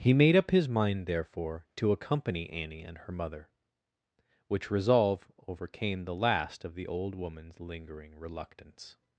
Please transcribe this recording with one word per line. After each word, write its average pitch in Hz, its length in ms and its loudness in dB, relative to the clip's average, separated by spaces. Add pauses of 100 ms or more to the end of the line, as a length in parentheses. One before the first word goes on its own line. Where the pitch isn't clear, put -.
He 123 140 8
made 151 200 8
up 185 140 4
his 180 180 4
mind 104 380 0
therefore 82 680 -4
to 107 160 2
accompany 104 580 -2
Annie 80 340 -10
and 82 180 -14
her - 120 -12
mother, 80 380 -8 (1000)
which 98 240 -2
resolve 101 580 4 (160)
overcame 92 600 -6
the 87 100 -6
last 95 480 -2
of 85 100 -10
the 90 140 -8
old 95 280 -4
woman's 82 440 -10
lingering 80 560 -12
reluctance. 80 800 -12 (220)